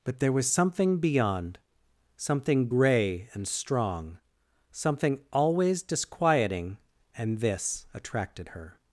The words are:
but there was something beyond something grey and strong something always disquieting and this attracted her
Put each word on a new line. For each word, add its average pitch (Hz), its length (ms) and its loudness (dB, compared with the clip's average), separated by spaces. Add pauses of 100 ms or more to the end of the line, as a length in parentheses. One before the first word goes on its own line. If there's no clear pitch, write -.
but 127 160 -8
there 135 120 2
was 131 200 0
something 185 460 2
beyond 107 640 0 (580)
something 135 540 0
grey 113 640 2
and 101 160 -8
strong 87 680 -4 (520)
something 143 480 0 (140)
always 170 500 2
disquieting 107 960 0 (380)
and 110 240 -4
this - 520 -2
attracted - 580 -8
her 82 280 -16 (140)